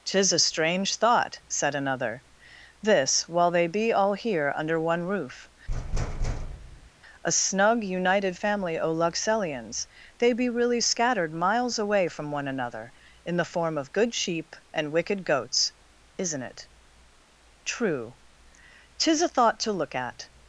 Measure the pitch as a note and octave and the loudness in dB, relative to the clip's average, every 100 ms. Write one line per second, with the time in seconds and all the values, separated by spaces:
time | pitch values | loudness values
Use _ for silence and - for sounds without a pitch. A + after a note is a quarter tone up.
0 | - G3 F#3+ E3+ - - D#3+ F#3 G3 - | 0 2 4 4 2 2 0 0 -2 2
1 | A3 A#3 - - - - D3 C#3+ C#3 B2+ | 4 4 2 -6 -8 -2 -2 0 -2 -2
2 | A#2+ B2 - - - - - - G#3 F3+ | -4 -6 -14 -20 -20 -20 -20 -4 4 4
3 | C3+ - - E3+ F3 F3 E3+ G3+ A3+ G#3 | 4 0 0 2 4 4 2 2 2 2
4 | G3 G3 A#3 F3 C#3+ - D#3 E3 D#3+ E3+ | 2 0 -2 0 0 -2 -2 0 0 0
5 | F3 G3+ B2+ - - _ - - - - | -2 -4 -6 -12 -20 _ -6 -6 -2 -2
6 | - - - - - - - - - - | -2 -2 -2 -2 -8 -12 -16 -20 -20 -20
7 | - - - D#3+ - F#3+ G3+ A#3 G3+ F#3 | -20 -6 -2 0 0 4 4 4 0 0
8 | F#3 G3 F#3+ F3 G#3 G#3 F3+ D#3+ D#3+ E3 | 2 2 0 -2 -2 -2 -2 -2 -2 2
9 | E3+ - G#3+ A3 F3+ C3 A2+ A#2+ - - | 0 0 0 0 -2 -6 -8 -10 -10 -16
10 | - - A#3+ A#3+ B3 A#3 A#3+ A#3+ - - | -20 0 2 2 0 2 2 2 0 2
11 | A#3 A3+ D#3+ E3 F3+ A#3 B3 A3+ G#3 G#3 | 2 2 -2 0 2 2 0 -2 0 2
12 | E3+ - D3+ D3 C#3 C3+ B2 A2+ A#2 - | 2 -2 -6 -4 -4 -4 -6 -8 -14 -18
13 | - - - F3 E3 F3+ E3 D3+ C3+ G3 | -20 -14 -4 -2 0 -2 -2 -2 -4 0
14 | A#3 - - E3 - - - - D3+ D#3+ | 0 0 -4 -4 -8 -20 -8 -6 0 0
15 | E3+ G3+ E3+ C#3+ A2+ - - - - - | 0 -4 0 0 0 -2 -2 -6 -20 -20
16 | - - F#3 D3 A#2 - - - - - | -16 -8 -6 -6 -8 -14 -20 -20 -20 -20
17 | - _ _ _ - - - - A3 C#3+ | -20 _ _ _ -20 -12 -10 -2 -2 -2
18 | A2+ - - - - - - - - - | -6 -16 -20 -20 -20 -20 -20 -20 -20 -2
19 | - D#4 E4 - A#3 - A3+ G3 C#3+ B2+ | 2 4 2 4 2 2 -4 -2 -2 -4
20 | B2 - - - | -6 -10 -20 -20